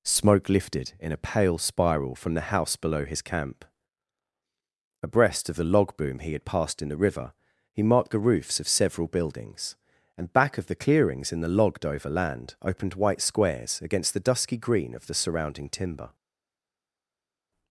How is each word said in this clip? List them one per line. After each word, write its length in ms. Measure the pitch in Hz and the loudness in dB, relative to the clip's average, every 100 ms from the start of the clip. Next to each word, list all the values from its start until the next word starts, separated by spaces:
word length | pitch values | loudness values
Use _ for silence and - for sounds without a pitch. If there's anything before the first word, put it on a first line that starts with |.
Smoke 460 | - - 104 101 - | 0 4 6 6 4
lifted 440 | 98 - 73 64 - | 0 0 -8 -8 -10
in 120 | 80 | -8
a 60 | 78 | -6
pale 420 | - 113 95 82 | -2 2 2 2
spiral 560 | - - 87 78 67 | -2 2 2 2 -2
from 180 | 65 87 | -6 -4
the 160 | 82 - | -4 0
house 260 | 98 80 | -2 -2
below 300 | - 82 78 | -4 -2 -2
his 160 | 71 76 | -4 -8
camp. 420 | - 87 69 - - _ _ _ _ _ _ _ _ _ _ _ _ _ | -4 -4 -4 -10 -20 _ _ _ _ _ _ _ _ _ _ _ _ _
Abreast 440 | - 113 107 - - | 0 4 4 2 -6
of 100 | 85 | -2
the 60 | |
log 320 | 85 101 98 | 4 4 4
boom 240 | - 71 65 | -2 -6 -4
he 140 | 80 | -8
had 100 | 73 | -8
passed 380 | - 92 80 - | -2 -2 -2 -4
in 80 | 76 | -6
the 80 | 73 | 0
river, 360 | 98 76 64 _ _ _ _ | 0 0 -12 _ _ _ _
he 120 | - | -2
marked 260 | 107 123 - | 4 4 4
the 80 | 110 | 0
roofs 420 | 113 95 - - | 2 2 0 -6
of 80 | 76 | 0
several 400 | - 98 - 82 | 2 2 0 -2
buildings, 680 | 87 80 62 55 - - - _ _ _ - | -2 -2 -6 -14 -12 -12 -12 _ _ _ -12
and 160 | 87 | 0
back 240 | 131 139 - | 2 2 -2
of 80 | |
the 100 | 92 | -6
clearings 560 | 87 - 156 104 65 69 | -2 2 4 4 0 -6
in 100 | 85 | -4
the 140 | 82 | 2
logged 300 | 95 104 - | 4 4 2
over 240 | 78 71 - | -4 -4 -2
land 460 | 82 87 62 65 - | -2 -2 -4 -12 -6
opened 320 | - 95 95 | -6 -4 -6
white 260 | 95 101 92 | 0 0 2
squares 580 | - - 95 65 55 - | -2 2 2 0 -6 -8
against 320 | 82 95 80 | -2 -2 0
the 100 | 98 | 0
dusky 320 | 127 123 - 117 | 0 0 -2 -4
green 380 | 120 110 64 | 0 0 0
of 100 | 60 | -10
the 80 | - | -6
surrounding 560 | - - 82 76 69 71 | -4 -2 -2 -4 -6 -10
timber. 400 | - 92 71 58 _ _ _ _ _ _ _ _ _ _ _ _ _ _ _ _ | -6 -6 -6 -14 _ _ _ _ _ _ _ _ _ _ _ _ _ _ _ _